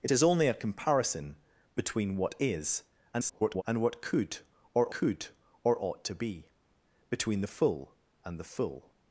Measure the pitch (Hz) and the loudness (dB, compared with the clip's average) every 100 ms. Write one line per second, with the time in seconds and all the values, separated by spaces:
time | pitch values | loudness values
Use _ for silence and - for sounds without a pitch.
0 | - 127 160 175 143 110 110 - - 139 | 4 4 6 6 4 2 -4 -2 2 2
1 | 120 80 73 73 _ _ _ - - 113 | 2 -4 -8 -12 _ _ _ -4 -2 0
2 | 101 95 92 - 139 82 76 - _ _ | 0 0 -2 0 -2 0 -4 -6 _ _
3 | _ 120 - - 107 92 - 113 117 - | _ -4 -4 -2 -2 0 -2 0 0 -2
4 | - 170 101 - _ _ _ 120 120 - | -2 0 0 -6 _ _ _ 0 0 0
5 | 147 95 - _ _ _ 120 117 95 - | 0 0 -8 _ _ _ 0 2 -2 -4
6 | 101 90 117 85 - _ _ _ _ _ | -8 -6 -6 -6 -14 _ _ _ _ _
7 | _ - - 101 98 - 151 78 67 _ | _ -4 0 0 -2 0 0 0 -10 _
8 | _ _ - 82 82 - 101 65 _ _ | _ _ -12 -10 -10 -4 -4 -6 _ _
9 | _ | _